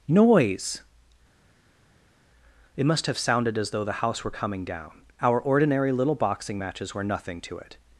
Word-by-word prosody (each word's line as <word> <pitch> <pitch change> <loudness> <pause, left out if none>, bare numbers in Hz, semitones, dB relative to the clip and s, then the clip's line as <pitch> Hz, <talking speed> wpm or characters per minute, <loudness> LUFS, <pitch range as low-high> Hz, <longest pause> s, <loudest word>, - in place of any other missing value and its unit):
Noise! 180 - +5 1.9
It 135 - 0
must 160 -1 +2
have 140 -6 -3
sounded 115 -3 +1
as 105 -1 -2
though 105 -1 -3
the 105 -1 -4
house 115 +1 -3
were - - -4
coming 100 -4 -6
down. 85 -4 -11 0.2
Our 120 0 +3
ordinary 135 -1 +2
little 130 +4 +1
boxing 100 -4 -3
matches 95 0 -8
were 100 -1 -5
nothing 95 -3 -5
to - - -11
it. - - -18
115 Hz, 160 wpm, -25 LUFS, 100-135 Hz, 1.9 s, Noise